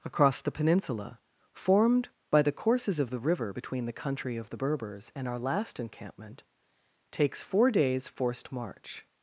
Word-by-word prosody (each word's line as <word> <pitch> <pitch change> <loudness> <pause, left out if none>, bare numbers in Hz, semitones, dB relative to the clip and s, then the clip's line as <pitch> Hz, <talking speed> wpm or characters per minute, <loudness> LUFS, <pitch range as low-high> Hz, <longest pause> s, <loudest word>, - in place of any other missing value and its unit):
across 140 -4 +3
the - - -2
peninsula 155 - 0 0.3
formed 230 +6 +4 0.2
by 150 - +7
the 145 0 +2
courses 225 - +1
of 140 -5 0
the 125 0 -4
river 120 - 0
between 125 +2 -5
the 120 - -4
country 130 -2 -4
of 115 -2 -8
the - - -8
Berbers 115 -7 -4
and 135 -3 -6
our 120 0 -3
last 170 - -2
encampment, 115 -3 -11 0.7
takes 145 -2 0
four 230 +7 +4
days 130 - +2
forced 125 0 -3
march. 120 -6 -9
135 Hz, 165 wpm, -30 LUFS, 120-170 Hz, 0.7 s, by